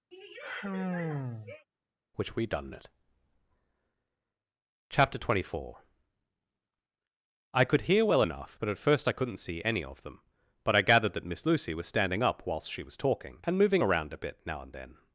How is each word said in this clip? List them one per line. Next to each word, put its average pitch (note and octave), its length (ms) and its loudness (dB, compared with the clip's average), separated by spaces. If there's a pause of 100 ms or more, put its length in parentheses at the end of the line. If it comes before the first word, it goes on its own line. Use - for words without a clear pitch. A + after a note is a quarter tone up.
(2250)
Which - 200 -4
we A2+ 100 0
done C#2 280 -4
it. - 140 -18 (2000)
CHAPTER C3+ 280 4
twenty G2 380 0
four B1+ 260 -10 (1700)
I B2+ 100 6
could - 180 4
hear G#3 220 4
well E3+ 180 6
enough, D2+ 400 0
but G#2+ 100 -2
at G2+ 100 -2
first - 280 2
I A#2+ 60 2
couldn't A#2+ 240 -4
see E2 260 -6
any G#2+ 220 0
of C2 160 -14
them. - 200 -16 (440)
But G#2 100 4
I G#2 60 8
gathered G#2+ 340 6
that G2+ 100 -4
Miss F2 200 -6
Lucy D#3 300 0
was E2 120 -6
standing G2 360 0
up A2+ 220 0
whilst D#2+ 260 -6
she - 120 -10
was - 140 -14
talking, C#2 460 -4
and F#3 160 -2
moving G3 240 4
around E2 320 2
a - 40 -10
bit - 280 -8
now D#2 160 -6
and C2 120 -14
then. C2 240 -14 (180)